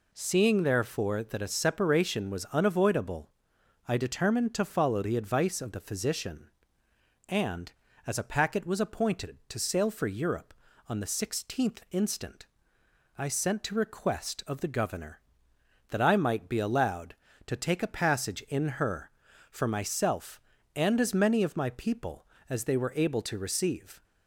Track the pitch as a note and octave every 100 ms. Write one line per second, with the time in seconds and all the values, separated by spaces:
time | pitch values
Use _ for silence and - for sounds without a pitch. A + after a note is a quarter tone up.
0 | _ - - F3+ A3 G#3 D#3 B2 A#2 -
1 | G2+ G#2 A2+ G#2+ G2+ - D#3+ - F#3 D3+
2 | F#3 A2+ G2 G2 - C#3+ G3+ F3+ G3+ D#3+
3 | F#2 E2 - _ _ _ _ _ - B2
4 | B2+ - F#3+ A#3 A#3 - G3 - C#3+ G#2+
5 | G2+ A#2 G#2 B2+ F#3 - B2 G2 - G2
6 | A#2 D#3+ G2 D2+ D#2 _ _ _ _ _
7 | _ _ - G3 C#3+ E2+ F2 _ _ _
8 | - A#2+ A2+ D3 D#3 G3+ E3 F#3+ A3 -
9 | A3+ F#3 - C2+ _ - - F3 G#3+ G#3
10 | A#2+ G2+ E3+ F#2+ - - _ - - A2
11 | G2+ - G#3+ - - - B3 - - F3+
12 | G#3 - - - - _ _ _ _ _
13 | _ - C#3 - F3+ G#3 - G#3+ A3 -
14 | F#3 G2 - - - C#3 E3 B2 G#2+ F2
15 | D#2 - _ _ _ _ _ _ _ G#2+
16 | C3+ G#3 C3+ A2+ F2+ A#2 G#2 B2+ B2 F2
17 | E2+ - _ - - A#2+ - F3 G#3+ -
18 | E3+ C#3 - F#2+ - C#3 D3+ B2+ C3 E2
19 | - _ _ - - - A#2+ G#2 G2 -
20 | G3 F#2+ - - _ _ _ - E3+ A#3
21 | A#3+ F#3 G#3 A#3 F3+ - C3 - A3 A#3
22 | F2 - _ _ _ B2 C3+ C3 B2 D3+
23 | D#3+ B2 - G#2 F#2+ - F#3 G#2+ - -
24 | _ _